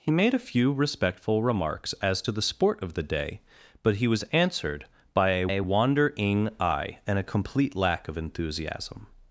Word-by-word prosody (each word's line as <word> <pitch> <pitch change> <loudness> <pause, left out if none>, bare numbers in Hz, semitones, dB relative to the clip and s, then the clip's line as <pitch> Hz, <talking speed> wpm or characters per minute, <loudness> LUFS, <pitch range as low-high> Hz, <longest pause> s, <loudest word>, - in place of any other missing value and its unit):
He - - -3
made 190 +11 +5
a 265 - +3
few 130 - +2
respectful 110 -7 0
remarks 100 - -1
as 95 -1 +1
to 95 - -2
the 110 -1 -4
sport 195 - +2
of 90 -4 -7
the 85 - -3
day, 75 - -4 0.4
but 110 -2 +3
he 120 +3 +1
was 110 -3 +2
answered 165 - +1 0.3
by 95 0 +4
a 90 0 +1
a 95 +1 0
wander 120 +10 +3
ing 105 +1 +1
eye - - -1
and 100 -1 +1
a 95 - -2
complete 110 +8 -1
lack 95 0 0
of - - -8
enthusiasm. 80 -1 -6
105 Hz, 185 wpm, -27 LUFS, 95-140 Hz, 0.4 s, made